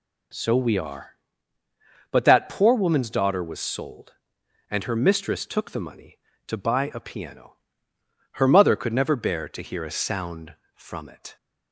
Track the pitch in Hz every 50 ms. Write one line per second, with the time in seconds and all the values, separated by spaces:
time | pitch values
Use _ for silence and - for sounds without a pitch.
0 | _ _ _ _ _ _ - - - 113 117 127 127 120 107 92 80 73 69 69
1 | - - _ _ _ _ _ _ _ _ _ _ _ _ _ _ _ _ _ _
2 | _ _ - - 160 156 - - - - - - 196 226 254 226 196 170 165 139
3 | 123 110 - 113 98 98 95 92 87 82 80 - - - - - 80 71 65 -
4 | - - _ _ _ _ _ _ _ _ _ _ _ _ 104 104 - - 117 113
5 | 123 175 202 - - - 98 - - _ - 208 - - - 120 90 78 - -
6 | 73 78 _ _ _ _ _ _ _ - - 104 - 117 120 131 139 139 - 120
7 | _ - - 110 87 71 - 71 - - _ _ _ _ _ _ _ _ _ _
8 | _ _ _ _ _ _ _ - 135 131 147 196 196 139 110 - - 120 110 127
9 | 135 - 151 120 107 101 87 80 78 76 - - 85 - 92 87 82 78 - -
10 | - - 107 95 90 87 85 82 80 78 73 _ _ _ _ _ - - 90 80
11 | 76 67 - _ _ - - _ _ _ _ _ _ _